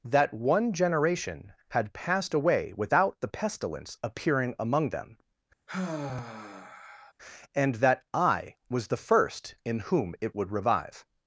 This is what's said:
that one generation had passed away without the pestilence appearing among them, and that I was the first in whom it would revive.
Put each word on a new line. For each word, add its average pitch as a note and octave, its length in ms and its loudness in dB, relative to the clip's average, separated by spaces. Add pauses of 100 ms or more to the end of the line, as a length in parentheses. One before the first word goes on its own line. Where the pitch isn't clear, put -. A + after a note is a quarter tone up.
that C#3 300 4
one E3 400 2
generation D#3+ 800 0 (160)
had A2+ 240 0
passed F#3 400 -2
away C#3 440 2
without D3 420 2
the - 80 -4
pestilence E2 720 -6
appearing B2+ 560 0
among B2+ 340 0
them, - 280 -8 (2250)
and C#3 220 2
that B2+ 360 4
I B2 440 0 (120)
was B2 200 -2
the A#2+ 120 -2
first - 640 2
in A#2 160 -4
whom G#2+ 400 -2
it A2 160 -4
would G2 160 -2
revive. G2+ 540 -2 (220)